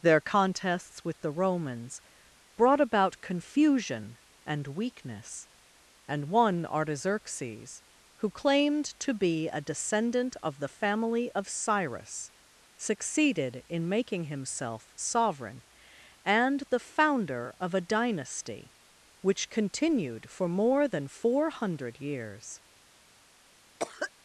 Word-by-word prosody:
Their 160 -3 +8
contests 185 -1 +1
with 165 -2 -6
the 160 - -2
Romans 145 -8 -2 0.6
brought 260 +6 +7
about 205 - +3
confusion 185 - +1 0.3
and 150 -1 -4
weakness, 140 - -8 0.6
and 145 +1 -3
one 195 -2 +4
Artaxerxes, 150 - -4 0.3
who 215 -2 -2
claimed 290 +6 +3
to 275 - 0
be 170 -7 +1
a 150 - -4
descendant 235 - 0
of 155 -3 -5
the 140 - -3
family 230 - 0
of 200 0 -3
Cyrus, 210 -3 -2 0.5
succeeded 185 - +1
in 170 -1 -3
making 205 -3 -1
himself 130 -6 -7
sovereign 195 - 0 0.6
and 250 +8 +4
the 250 - +2
founder 235 - +1
of 185 0 -4
a 190 - +2
dynasty 215 - -2 0.5
which 195 0 +1
continued 215 - 0
for 185 -2 -2
more 245 +11 +4
than 145 - -4
four 265 - +1
hundred 155 - -5
years. 120 -7 -9
190 Hz, 105 wpm, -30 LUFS, 145-235 Hz, 0.6 s, Their